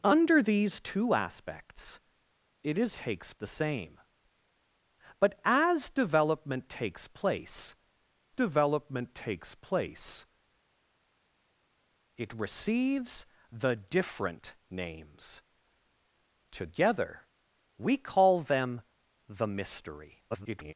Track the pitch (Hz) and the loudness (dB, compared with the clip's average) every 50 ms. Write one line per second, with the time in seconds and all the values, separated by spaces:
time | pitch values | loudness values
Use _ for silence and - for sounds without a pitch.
0 | - 208 196 320 339 320 330 302 220 220 208 202 208 208 - - - - - 190 | 6 6 6 8 8 8 6 6 6 6 4 4 4 2 -2 -6 -12 -4 -2 0
1 | 226 247 165 110 95 85 - - - - 80 78 - _ - - - - - - | 2 2 2 2 2 -2 -8 -10 -12 -12 -12 -12 -16 _ -20 -18 -18 -18 -18 -20
2 | _ _ _ _ _ _ _ _ _ _ _ _ - 151 151 185 240 226 - - | _ _ _ _ _ _ _ _ _ _ _ _ -4 -2 0 2 0 0 -2 -6
3 | - 127 104 87 - - - _ 107 - - - 156 151 147 117 87 78 76 - | -4 -4 -4 -4 -6 -16 -12 _ -10 -10 -4 -2 -2 -2 -2 -4 -6 -10 -14 -20
4 | _ _ _ _ _ _ _ _ _ _ _ _ _ _ _ _ _ _ _ _ | _ _ _ _ _ _ _ _ _ _ _ _ _ _ _ _ _ _ _ _
5 | _ - - _ 196 202 - _ - - 240 277 320 349 349 302 - - - 277 | _ -20 0 _ 2 2 2 _ 2 4 4 4 4 4 2 0 -2 -4 -2 -2
6 | 254 170 151 156 151 156 160 - _ 143 131 127 - _ - - 123 101 80 - | 0 4 4 4 4 4 2 -2 _ -6 -6 -6 -6 _ -8 -4 -4 -4 -4 -8
7 | - - _ - - 190 127 85 - - - - - - - _ _ _ _ _ | -16 -16 _ -2 -2 -2 -2 -2 -6 -10 -14 -12 -14 -14 -16 _ _ _ _ _
8 | _ _ _ _ _ _ _ - 254 190 135 151 147 147 151 151 - _ 135 127 | _ _ _ _ _ _ _ -2 -2 2 4 2 4 4 2 0 -2 _ -6 -6
9 | 120 - _ - - 120 101 82 - - - _ - - 190 170 104 78 - - | -6 -6 _ -8 -4 -4 -4 -4 -6 -16 -18 _ -8 -4 -2 -2 -2 -4 -8 -14
10 | - - - - - _ _ _ _ _ _ _ _ _ _ _ _ _ _ _ | -16 -16 -16 -16 -18 _ _ _ _ _ _ _ _ _ _ _ _ _ _ _
11 | _ _ _ _ _ _ _ _ _ _ _ _ _ _ _ _ _ _ _ _ | _ _ _ _ _ _ _ _ _ _ _ _ _ _ _ _ _ _ _ _
12 | _ _ _ - 117 107 113 110 107 98 - - - 214 226 247 254 262 277 277 | _ _ _ -12 -12 -10 -6 -8 -6 -6 -6 -4 -2 0 0 2 2 0 0 -2
13 | 247 - - - - _ _ _ _ _ 117 113 123 131 120 107 98 _ - 185 | -4 -8 -12 -14 -14 _ _ _ _ _ -8 -2 0 0 0 -2 -6 _ 0 0
14 | 180 - - - 101 87 85 80 - - - _ _ _ 92 92 90 85 80 80 | 0 -2 -4 -4 -4 -4 -4 -6 -16 -20 -20 _ _ _ -8 -6 -6 -6 -8 -12
15 | 78 73 73 - - - - - _ _ _ _ _ _ _ _ _ _ _ _ | -16 -18 -20 -18 -16 -16 -16 -16 _ _ _ _ _ _ _ _ _ _ _ _
16 | _ _ _ _ _ _ _ _ _ _ - - 92 80 - - 170 220 233 - | _ _ _ _ _ _ _ _ _ _ -10 -10 -10 -8 -2 2 2 2 2 0
17 | 95 - - - _ _ _ _ _ _ _ _ _ _ _ - 107 - 269 262 | -4 -4 -6 -18 _ _ _ _ _ _ _ _ _ _ _ -4 0 0 0 0
18 | _ - - 196 190 190 185 175 147 - 139 131 131 123 120 117 - _ _ _ | _ 0 4 6 8 8 6 4 2 2 2 2 2 -2 -4 -8 -10 _ _ _
19 | _ _ _ _ _ - 104 95 110 104 101 98 95 - - - - 87 76 73 | _ _ _ _ _ -18 -2 -2 -2 0 0 -4 -4 -6 -8 -10 -12 -12 -14 -14
20 | 76 78 - _ _ _ 113 95 98 107 107 - - 76 76 | -16 -20 -20 _ _ _ -10 -8 -6 -10 -10 -10 -10 -14 -14